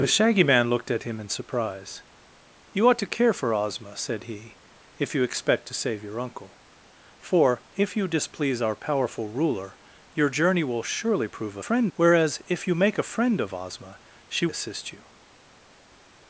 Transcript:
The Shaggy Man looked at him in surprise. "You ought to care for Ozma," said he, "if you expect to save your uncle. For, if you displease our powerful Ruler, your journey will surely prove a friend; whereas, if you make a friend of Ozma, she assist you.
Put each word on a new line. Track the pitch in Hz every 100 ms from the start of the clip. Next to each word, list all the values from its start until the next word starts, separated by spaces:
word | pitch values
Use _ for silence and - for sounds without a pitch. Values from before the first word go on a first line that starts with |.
The | 131
Shaggy | - 226 196
Man | 143 127 120
looked | 120 -
at | 117
him | 123 110
in | 104
surprise. | - - 123 110 98 98 - - - - - - - -
"You | 190 240
ought | 247
to | 180 -
care | 240
for | - 120
Ozma," | 110 107 - 104
said | 101 - 113
he, | 117 104 113 - - - - -
"if | 143
you | 143
expect | 123 - - 123 -
to | -
save | 135 104
your | 104 110
uncle. | 123 - 95 - - - - - - -
For, | - 180 135 123 - -
if | 202 214
you | 190
displease | 156 - - 143 120
our | 113 104
powerful | - 143 123 - 107
Ruler, | 117 160 104 98 - - - -
your | - 147
journey | 131 170 180
will | 143 120
surely | - - 226 190 110
prove | - 110 98
a |
friend; | - 240 220
whereas, | - 170 170 156 - -
if | 175 -
you |
make | 165 202 202
a | -
friend | - 247 190
of | 101
Ozma, | 92 92 - 95 98 - - -
she | - 170
assist | - - 101 -
you. | - - - - - - - - - _ - - -